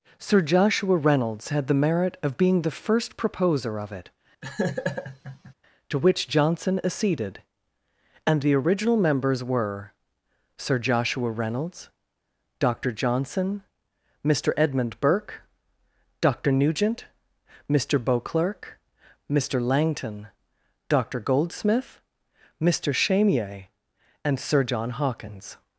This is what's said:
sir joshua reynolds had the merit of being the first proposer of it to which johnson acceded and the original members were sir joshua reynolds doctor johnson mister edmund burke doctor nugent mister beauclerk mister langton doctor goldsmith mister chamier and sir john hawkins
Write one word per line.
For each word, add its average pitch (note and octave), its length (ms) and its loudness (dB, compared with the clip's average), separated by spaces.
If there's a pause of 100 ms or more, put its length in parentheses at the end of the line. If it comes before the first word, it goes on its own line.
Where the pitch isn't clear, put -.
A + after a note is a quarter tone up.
(180)
sir G3+ 220 4
joshua F#3 540 4
reynolds C3 540 2
had C#3+ 180 -2
the C#3+ 60 2
merit E3 480 2
of C#3 160 -4
being F#3 240 4
the D3+ 100 -2
first - 460 -2
proposer C#3 640 0
of G#2 120 -8
it F#2+ 180 -10 (1800)
to D3 80 -4
which F3 300 2
johnson E3 560 2
acceded D#3+ 580 -2 (840)
and D#3 160 2
the C#3+ 120 4
original G3 420 2
members C3+ 460 2
were G#2+ 500 -4 (680)
sir B2+ 200 -2
joshua A#2+ 540 -2
reynolds A#2 580 -6 (680)
doctor B2 320 0
johnson C#3 720 -2 (580)
mister D3 360 0
edmund C3 420 0
burke F3 420 0 (760)
doctor C#3 320 0
nugent D#3 540 0 (640)
mister C#3+ 300 2
beauclerk C#3 800 -2 (500)
mister C3+ 340 0
langton B2 680 -2 (600)
doctor B2+ 320 0
goldsmith E3+ 840 -2 (580)
mister D#3+ 320 0
chamier B2+ 760 0 (560)
and C#3 160 0
sir C#3 240 2
john A#2+ 260 -2
hawkins A2+ 680 -6 (200)